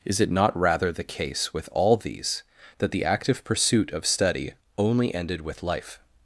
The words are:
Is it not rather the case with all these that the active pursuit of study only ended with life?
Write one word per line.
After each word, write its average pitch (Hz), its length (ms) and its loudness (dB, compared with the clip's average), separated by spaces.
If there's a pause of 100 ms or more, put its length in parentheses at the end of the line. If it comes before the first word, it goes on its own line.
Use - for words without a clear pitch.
Is 98 160 -2
it 90 120 4
not 98 260 4
rather 87 340 2
the 85 120 -8
case - 500 -6
with - 180 -6
all 104 240 4
these - 480 -6 (360)
that 101 120 0
the 92 140 -2
active 101 380 0
pursuit - 480 2
of 82 140 -6
study 69 480 0 (240)
only 117 360 2
ended 87 280 -4
with 78 220 -8
life? - 360 -4 (260)